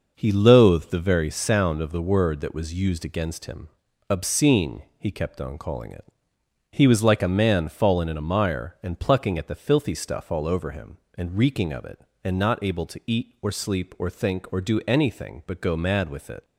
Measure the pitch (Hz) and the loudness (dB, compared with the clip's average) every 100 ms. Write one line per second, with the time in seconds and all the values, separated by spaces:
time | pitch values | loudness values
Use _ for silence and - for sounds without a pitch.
0 | _ _ 117 101 107 123 107 85 - 87 | _ _ 0 6 10 10 10 6 0 -4
1 | 92 90 78 - - 107 92 78 80 85 | 0 0 0 -4 0 0 0 -2 -4 -4
2 | 85 98 85 76 73 76 80 87 95 85 | 0 2 2 -2 -6 -8 -8 -4 -2 -2
3 | 78 82 80 - - - - _ _ _ | -6 -6 -6 -8 -12 -14 -16 _ _ _
4 | _ 95 92 - 147 117 73 53 - _ | _ -4 -2 2 4 4 2 -8 -18 _
5 | 107 - 85 - 65 73 - 65 55 50 | -8 -6 -8 -6 -10 -8 -8 -8 -10 -16
6 | _ _ _ _ _ _ _ - 135 113 | _ _ _ _ _ _ _ 4 6 6
7 | 110 107 90 95 113 95 76 - 104 90 | 4 2 2 2 2 2 -2 0 2 2
8 | 82 78 78 98 98 65 67 _ 95 82 | -2 -4 -4 0 0 -2 -8 _ -10 -6
9 | - 135 110 82 - - - 147 - 80 | 0 0 0 -4 -6 -10 0 0 0 -8
10 | - - - 80 78 90 78 71 55 - | -8 -10 -4 -4 -2 -2 -4 -10 -16 -20
11 | _ - 87 95 139 127 87 64 50 - | _ -10 -6 0 0 0 -4 -4 -12 -18
12 | _ _ 95 92 104 120 101 87 80 - | _ _ -4 0 0 0 -4 -4 -8 -10
13 | - 117 - _ 104 - - 95 87 - | -4 -4 -4 _ -6 -6 -4 -4 -4 -6
14 | 90 - 104 92 - 95 92 110 - 135 | -8 -4 -4 -4 -6 -6 -2 -2 0 0
15 | 139 - 50 57 - 90 92 82 90 101 | 0 -4 -16 -14 -12 -6 -4 -2 0 -2
16 | 82 69 - 50 _ | -2 -8 -12 -16 _